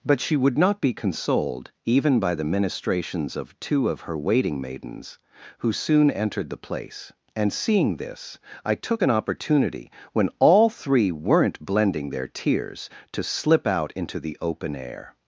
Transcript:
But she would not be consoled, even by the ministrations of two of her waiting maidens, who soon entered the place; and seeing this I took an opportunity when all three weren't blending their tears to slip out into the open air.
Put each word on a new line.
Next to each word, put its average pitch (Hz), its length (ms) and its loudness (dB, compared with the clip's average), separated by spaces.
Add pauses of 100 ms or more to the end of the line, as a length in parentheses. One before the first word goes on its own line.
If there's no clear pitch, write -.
But 147 160 2
she - 160 -2
would 131 220 2
not 190 240 2
be 127 120 2
consoled, 80 760 -2 (140)
even 127 340 4
by 92 160 2
the 76 80 -4
ministrations 90 920 -2
of 71 240 -8
two 139 280 0
of 78 140 -4
her 82 160 -6
waiting 85 420 0
maidens, 64 600 -12 (400)
who 117 120 0
soon 151 380 4
entered 101 400 -2
the 71 80 -8
place; - 560 -10 (220)
and 104 180 0
seeing 156 440 2
this - 420 -10 (260)
I 107 100 0
took - 280 -2
an 156 100 2
opportunity 110 800 0 (220)
when 107 160 2 (100)
all 202 300 6
three 127 420 2
weren't 95 540 0
blending 92 440 2
their 65 180 -4
tears 67 600 -4 (220)
to 95 120 -4
slip - 440 2
out 87 260 0
into 90 260 -6
the 76 220 -6
open 82 340 -4
air. 60 400 -12 (120)